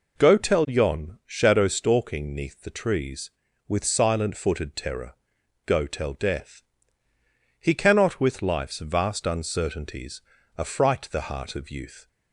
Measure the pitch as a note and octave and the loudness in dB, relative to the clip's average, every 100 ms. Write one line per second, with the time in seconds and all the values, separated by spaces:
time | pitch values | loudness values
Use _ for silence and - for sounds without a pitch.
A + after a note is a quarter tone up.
0 | _ _ C#3+ G#3 - F#3 C#3+ B2 G#2 D#2 | _ _ 6 6 4 0 2 2 2 0
1 | D#2 - _ - A2+ G#2+ G2 - - A#2+ | -8 -16 _ 2 4 6 4 2 2 2
2 | - D2 D2 C#2+ C#2 - - - A2+ F#2 | 0 -8 -6 -6 -8 -10 -14 -8 -2 -2
3 | C2+ C2 - _ _ _ - G#2 - - | -4 -10 -14 _ _ _ -4 -2 -2 2
4 | A2+ A2+ G#2+ - G2+ E2+ D2 - D#2 B1+ | 2 2 -2 -2 -2 0 -4 -6 -6 -6
5 | B1 _ _ _ _ _ - E2+ D2 - | -10 _ _ _ _ _ 0 0 0 -6
6 | D2+ C#2+ G2+ D#2 - - _ _ _ _ | -8 -4 -4 -4 -8 -20 _ _ _ _
7 | _ _ _ _ _ _ E3 D#3 G3+ G#3 | _ _ _ _ _ _ -2 2 4 6
8 | F#3+ - C3 - F#2+ D#2+ C2+ - D#2 F2 | 4 4 0 0 -2 -2 -4 -10 -2 0
9 | G2 G2+ F2+ E2 D#2+ - D#2+ D#2+ D2+ C#2 | 0 -2 -4 -4 -4 -2 -2 -4 -10 -10
10 | B1+ - _ _ _ - D#2 - C#3 B2+ | -12 -16 _ _ _ -10 -8 0 0 0
11 | - D#2 - C2+ C2+ D2 C#2+ C#2+ B1 - | -4 -8 -6 -8 -8 -10 -10 -12 -12 -16
12 | _ _ _ | _ _ _